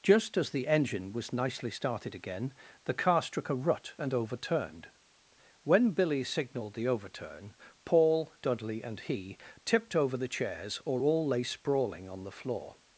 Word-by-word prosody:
Just 215 +3 +6
as 180 -6 +2
the 135 -3 -3
engine 120 -11 +2
was 120 +1 -6
nicely 125 -1 -2
started 100 - -4
again, 115 +9 -6 0.3
the - - 0
car 175 -3 +4
struck - - -5
a 140 - +2
rut 130 +6 -1
and 140 -4 -3
overturned. 115 -3 -2 0.7
When 230 +3 +6
Billy 160 -7 +2
signalled 120 -6 -4
the 115 +2 -3
overturn, 105 -2 -5 0.3
Paul, 160 -1 +5
Dudley 110 -4 -2
and 110 -5 -8
he, 95 0 -6 0.3
tipped 230 -3 +2
over 135 -5 +3
the 130 0 -2
chairs 105 -4 -4
or 130 -5 0
all 160 +1 +3
lay 125 -2 +1
sprawling 125 - -1
on 95 0 -11
the 100 - -10
floor. - - -7
130 Hz, 160 wpm, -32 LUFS, 110-155 Hz, 0.7 s, Just